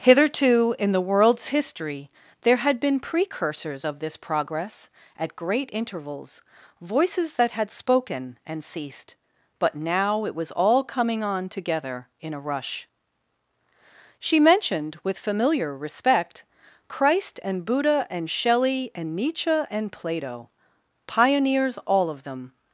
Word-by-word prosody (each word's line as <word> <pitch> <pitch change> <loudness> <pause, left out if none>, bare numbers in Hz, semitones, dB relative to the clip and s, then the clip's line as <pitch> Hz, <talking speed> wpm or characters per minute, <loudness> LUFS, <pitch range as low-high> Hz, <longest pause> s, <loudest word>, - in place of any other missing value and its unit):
Hitherto 255 -3 +6
in 200 -1 +1
the 185 -1 +1
world's 215 +5 +4
history 155 - -3 0.3
there 240 +1 +6
had 275 +1 +1
been 280 0 +1
precursors 160 - -3
of 150 -1 -5
this 155 0 -6
Progress 155 +5 -5 0.3
at 160 - -6
great 220 +11 -2
intervals, 175 -11 -8 0.4
voices 320 - 0
that 240 -1 +3
had 215 -2 -3
spoken 175 - -1
and 155 -1 -8
ceased, 150 -4 -12 0.4
but - - +1
now 190 +8 0
it - - -4
was 165 0 -6
all 230 +9 +4
coming 230 -4 -1
on 190 -3 -3
together 155 -10 -5
in 160 -1 -9
a 145 - -8
rush. 140 -2 -6 1.3
She 320 -2 +3
mentioned, 300 - +4
with 195 -1 -2
familiar 215 - 0
respect, 150 - 0 0.4
Christ 305 +8 +1
and 185 -3 -4
Buddha 285 +3 +2
and 165 -2 -6
Shelley 250 +4 +2
and 160 -2 -7
Nietzsche 315 - 0
and 210 -1 -5
Plato. 135 -8 -7 0.6
Pioneers 265 +1 +3
all 195 -3 +1
of 145 -4 -9
them. 130 -2 -12
200 Hz, 130 wpm, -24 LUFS, 155-260 Hz, 1.3 s, Hitherto